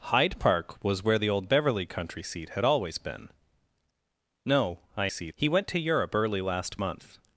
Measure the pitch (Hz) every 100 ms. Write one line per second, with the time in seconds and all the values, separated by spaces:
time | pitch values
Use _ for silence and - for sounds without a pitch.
0 | - 120 175 - 117 87 - - 101 98
1 | 107 110 104 101 92 139 147 107 90 -
2 | 85 - - 90 78 - 120 143 87 -
3 | 78 60 - _ _ _ _ _ _ _
4 | _ _ _ _ - 139 98 87 _ -
5 | 98 - - - 147 175 202 175 160 156
6 | 87 107 110 98 95 92 - - 95 80
7 | - - _